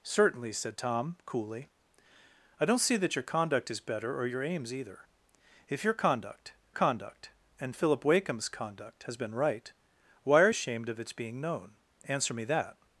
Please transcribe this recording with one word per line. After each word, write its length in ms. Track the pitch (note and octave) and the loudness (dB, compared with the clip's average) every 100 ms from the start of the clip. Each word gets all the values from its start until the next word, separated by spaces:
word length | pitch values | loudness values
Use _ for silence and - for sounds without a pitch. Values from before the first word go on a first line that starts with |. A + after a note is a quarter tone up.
"Certainly," 500 | - - G#3 B2 A#2+ | -2 4 4 4 -8
said 240 | G#2 A2+ G#2+ | -6 -6 -4
Tom, 400 | B2 A#2 D3 F3 | -2 0 -2 -8
coolly. 440 | - B2 G#2+ A2+ D3 _ _ _ _ - - _ _ _ | -6 -4 -4 -10 -12 _ _ _ _ -20 -20 _ _ _
"I 60 | |
don't 140 | D#3 B3 | 2 4
see 180 | - A#3 | 4 2
that 180 | F3 | 2
your 80 | C#3+ | 0
conduct 460 | - D#3+ E3 C3+ - | 0 0 2 2 0
is 100 | G#2+ | -8
better, 380 | - A2 A2+ C#3 | -4 -4 -2 -2
or 80 | |
your 180 | B2 B2 | -2 -2
aims 300 | C#3+ F3 A#2 | -2 -4 -6
either. 340 | C3 A2+ F#2+ - _ _ _ _ - _ | -8 -8 -14 -20 _ _ _ _ -20 _
If 160 | C#3 | -2
your 100 | G#3+ | -2
conduct 600 | A3 F3+ B2+ G2+ - - _ _ | 2 2 2 -2 -14 -18 _ _
conduct, 600 | - E3+ A#2 G2+ - - _ _ _ | 2 2 2 -8 -16 -20 _ _ _
and 160 | C3 A#2+ | -8 0
Philip 280 | E3 C#3 | 2 4
Wakem's 440 | C#3+ F3+ G3 A#2+ - | 4 4 2 -6 -8
conduct, 560 | - A2 G2+ G#2+ _ | -8 -10 -10 -16 _
has 120 | - A#2+ | -12 -8
been 180 | A2+ | -6
right, 380 | A2+ D3+ A2 - _ _ _ _ _ | 0 0 0 -10 _ _ _ _ _
why 180 | C3+ D3 | 6 8
are 80 | G3+ | 8
ashamed 400 | A3+ - A#2 A#2 | 4 -4 -4 -4
of 120 | A2+ | -6
its 120 | A2+ | -8
being 280 | - A#2 B2 | -8 -10 -6
known? 320 | D#3+ C#3+ F#2+ _ _ _ | -6 -6 -10 _ _ _
Answer 300 | - C#3 - | -4 -2 -2
me 100 | A#2 | -4
that. 320 | A2+ D#3 F2+ - _ _ | 0 0 0 -10 _ _